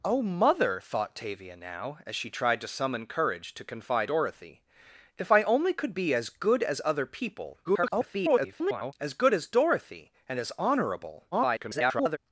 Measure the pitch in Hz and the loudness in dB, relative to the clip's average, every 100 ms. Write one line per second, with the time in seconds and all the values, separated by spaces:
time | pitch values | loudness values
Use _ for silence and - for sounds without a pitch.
0 | 185 254 214 175 247 349 139 92 - 113 | 2 0 0 4 4 4 0 0 -2 -2
1 | 104 - 113 98 92 87 87 87 120 151 | -2 -6 -8 -8 -12 -14 -12 -8 -8 -10
2 | - - 113 - 123 113 113 - 135 120 | -8 -8 -6 0 0 0 -2 -4 -2 -2
3 | 113 - 147 87 - - - 113 - 120 | -6 -2 -2 -2 -10 -14 -12 -12 -2 0
4 | 107 156 131 - 85 - _ _ - - | 2 0 0 -6 -20 -20 _ _ -20 -20
5 | - - - 214 208 254 359 - 277 185 | -20 -10 4 6 6 4 4 0 -4 -2
6 | 175 120 113 _ 202 240 147 143 - 147 | 2 0 0 _ 2 2 2 -2 0 0
7 | 131 - - - 76 67 - 190 175 202 | -4 -6 -8 -8 -12 -12 -2 0 2 0
8 | - 202 247 247 135 - 349 107 120 - | -2 -2 2 2 2 -4 -4 -2 -6 -6
9 | 143 - 254 185 - 233 320 233 - 85 | -8 2 2 2 2 2 4 0 -4 -18
10 | 76 _ - 127 117 - 196 277 131 90 | -18 _ -6 -6 -4 -2 0 2 0 -2
11 | 80 76 _ 202 247 113 - - 254 - | -6 -14 _ 0 0 0 -4 0 0 2
12 | 160 151 _ | -2 -2 _